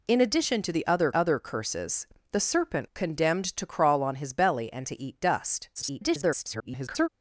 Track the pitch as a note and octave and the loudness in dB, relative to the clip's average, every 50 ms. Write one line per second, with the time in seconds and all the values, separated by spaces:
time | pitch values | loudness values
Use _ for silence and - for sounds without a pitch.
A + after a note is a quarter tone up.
0 | _ - A#3 B3 B3 A3 B3+ E4 D#4 - B3+ A3 F#3 - E3 E3 - - F3 F3 | _ 2 4 4 4 4 4 0 0 0 -2 -2 -2 -2 -2 -2 2 2 2 4
1 | E3+ C#3 - D#3+ F3 F3 D3+ B2 - - - A2 G#2+ - - F2+ F2 E2+ - - | 2 2 2 2 2 2 2 0 -2 -6 -6 -6 -6 -4 -6 -6 -4 -4 -6 -8
2 | - _ - - _ _ - G#3 - - - E4+ E4+ - - D3 A2+ _ _ - | -8 _ -20 -20 _ _ -2 -2 -2 2 0 0 0 0 -4 -6 -6 _ _ -4
3 | F#3+ E3 D#3 C#3+ D#3+ D#3+ E3 F#3 F#3+ F#3 - - F#3+ - - - E3 D3 D3 C#3+ | -4 -4 0 2 2 2 2 0 -2 -4 -6 -8 -10 -8 0 4 4 6 6 4
4 | C#3 C3+ C3+ C3+ C#3+ C3 B2+ - F3+ F#3+ D3+ A#2+ A#2 A2 - B2+ C3 - C#3+ - | 2 -2 -2 -4 -8 -6 0 2 2 2 2 0 -4 -6 -6 -8 -8 -8 -8 -8
5 | C3 C3 - _ - F3+ D3 - - - - - - - _ - - - C#3 - | -8 -10 -8 _ 2 2 2 2 -2 -6 -8 -8 -10 -12 _ -10 -8 -6 -8 -2
6 | G3+ D4+ E4+ C#3+ F#3+ E3+ C#3+ - - - - - - - - C3 C3+ - - - | 0 0 0 2 2 2 2 2 -4 -8 -8 -8 -8 -8 -8 -8 -8 -6 0 0
7 | E4 E4 _ _ | 0 0 _ _